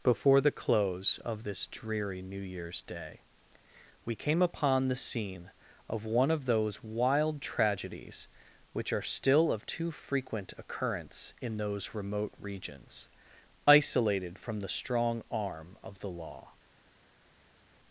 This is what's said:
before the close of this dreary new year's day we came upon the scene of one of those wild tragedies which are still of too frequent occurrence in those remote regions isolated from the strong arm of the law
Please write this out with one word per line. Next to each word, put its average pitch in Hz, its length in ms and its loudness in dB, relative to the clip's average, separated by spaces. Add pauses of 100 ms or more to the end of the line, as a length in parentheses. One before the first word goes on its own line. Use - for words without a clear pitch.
before 135 380 6
the 139 100 4
close 95 720 0
of 110 200 -4
this 104 240 -4
dreary 104 560 -4
new 95 180 -6
year's 90 400 -6
day 85 380 -10 (840)
we 117 120 -2
came 156 260 0
upon 135 460 2
the 131 80 2
scene 95 560 -2 (360)
of 110 180 -4
one 120 260 4
of 147 160 0
those 110 340 2
wild 135 580 0
tragedies 98 880 -2 (460)
which 113 180 -2
are 104 120 0
still 147 480 4
of 110 160 -2
too 165 240 -4
frequent 127 680 -4
occurrence - 840 -4
in 113 180 -4
those 104 360 -2
remote 104 380 -2 (100)
regions 92 680 -8 (580)
isolated 107 720 4
from 107 220 -4
the 98 80 -4
strong 117 520 0 (100)
arm 92 520 -4
of 98 160 -12
the 101 100 -4
law 80 440 -10 (1400)